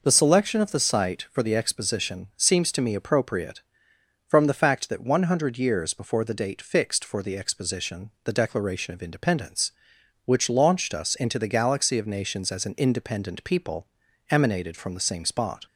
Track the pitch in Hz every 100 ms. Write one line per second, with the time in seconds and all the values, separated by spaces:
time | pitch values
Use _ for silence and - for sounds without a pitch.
0 | 139 - 151 185 208 220 208 147 - 110
1 | 92 87 - - 110 110 - - 101 101
2 | - 90 92 - - 180 170 - 123 101
3 | - 147 123 98 80 - _ _ _ _
4 | _ _ _ 156 147 135 151 131 - -
5 | 117 160 175 170 147 120 127 101 80 -
6 | - 113 110 107 101 - - 175 - -
7 | - 104 98 95 - - 92 92 - 87
8 | 107 _ - 110 110 107 101 92 - 87
9 | 87 82 - 165 98 - - _ _ _
10 | _ _ - 127 - 123 151 185 - 80
11 | - - 120 123 107 113 120 139 - 117
12 | 104 101 95 101 92 95 101 - 131 117
13 | - 104 95 90 - 180 - 80 - _
14 | _ _ _ 147 135 95 87 82 95 90
15 | - 90 80 - 107 - -